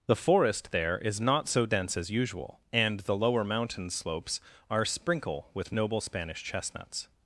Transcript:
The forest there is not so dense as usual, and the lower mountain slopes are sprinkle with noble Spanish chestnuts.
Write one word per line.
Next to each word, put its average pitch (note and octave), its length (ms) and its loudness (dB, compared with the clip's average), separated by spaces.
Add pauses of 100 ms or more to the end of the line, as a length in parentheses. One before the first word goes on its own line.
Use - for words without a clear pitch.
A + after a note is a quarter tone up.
The A#2 80 6
forest D#3+ 560 2
there E2+ 260 2
is G#2 240 -2
not C3+ 260 2
so A#2+ 180 4
dense G2+ 300 0
as F2 140 -2
usual, G#2 500 -2 (140)
and A2 280 2
the G2+ 140 2
lower A2+ 280 2
mountain G#2 460 -2
slopes - 520 -6 (280)
are A2 140 2
sprinkle G#2 720 -2
with - 180 -4
noble A2 300 0
Spanish E2 420 -6
chestnuts. - 640 -8 (180)